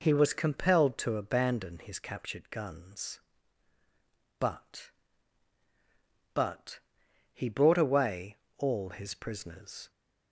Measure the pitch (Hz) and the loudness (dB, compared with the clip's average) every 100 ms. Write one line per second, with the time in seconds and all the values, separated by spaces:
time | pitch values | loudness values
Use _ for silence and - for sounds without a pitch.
0 | 160 147 147 - 156 - 180 180 143 - | 4 4 4 4 -2 0 4 6 4 2
1 | - 110 104 123 127 120 92 85 - 98 | -2 -2 0 0 2 0 -4 -10 -12 -12
2 | - 104 - 92 _ 113 104 92 92 101 | -10 -10 -10 -12 _ -10 -8 -10 -16 -12
3 | - - _ _ _ _ _ _ _ _ | -12 -12 _ _ _ _ _ _ _ _
4 | _ _ _ _ 120 - _ - - _ | _ _ _ _ -2 -2 _ -20 -20 _
5 | _ _ _ _ _ _ _ _ _ _ | _ _ _ _ _ _ _ _ _ _
6 | _ _ _ 147 110 85 - - _ _ | _ _ _ 0 0 -2 -16 -18 _ _
7 | _ _ _ - 123 107 147 175 139 139 | _ _ _ -6 -4 4 6 6 4 2
8 | 120 90 98 - _ - 139 113 95 - | 2 -2 -10 -16 _ -4 -2 -2 -4 -8
9 | 101 - - 104 85 87 98 - - _ | -10 -10 -8 -8 -10 -14 -16 -16 -18 _
10 | _ _ _ | _ _ _